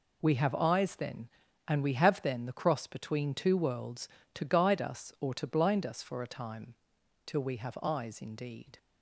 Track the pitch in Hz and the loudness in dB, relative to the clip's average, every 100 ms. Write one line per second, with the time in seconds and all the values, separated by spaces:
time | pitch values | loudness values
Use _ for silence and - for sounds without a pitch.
0 | _ _ 156 127 143 139 160 180 196 - | _ _ 2 4 2 4 2 4 0 -4
1 | - - 117 _ _ _ - 147 143 127 | -8 -8 -12 _ _ _ -2 0 2 6
2 | 180 190 147 123 120 - 175 143 - - | 6 6 -2 -2 -6 0 2 2 -2 -12
3 | - 151 147 131 185 185 156 120 117 120 | -2 0 0 0 2 2 2 -2 -8 -10
4 | - - _ - 143 175 185 202 131 131 | -14 -16 _ -8 2 4 6 2 -2 -8
5 | - _ 139 123 131 156 175 208 147 113 | -14 _ -4 -4 -2 2 2 2 -2 -8
6 | - 127 123 - 117 110 120 - _ _ | -10 -8 -8 -8 -10 -10 -14 -18 _ _
7 | _ _ - 151 131 120 120 - - 147 | _ _ -6 -4 -2 -4 -6 -4 -2 -2
8 | 117 107 110 107 123 117 127 - _ _ | -4 -10 -12 -10 -10 -12 -16 -20 _ _